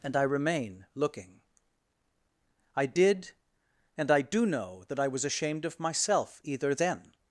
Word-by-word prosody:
And 140 0 -6
I 140 - +4
remain 140 - -1
looking. 100 -10 -4 1.3
I 135 - +2
did. 185 +6 +3 0.7
And 155 -1 -2
I 145 -1 +7
do 215 - +1
know 95 - -3
that 140 - -6
I 140 - +3
was 135 +1 -2
ashamed 155 +2 -2
of 165 0 -6
myself 165 +5 +1
either, 140 -1 -1
then. 170 +4 -1
145 Hz, 150 wpm, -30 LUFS, 135-165 Hz, 1.3 s, I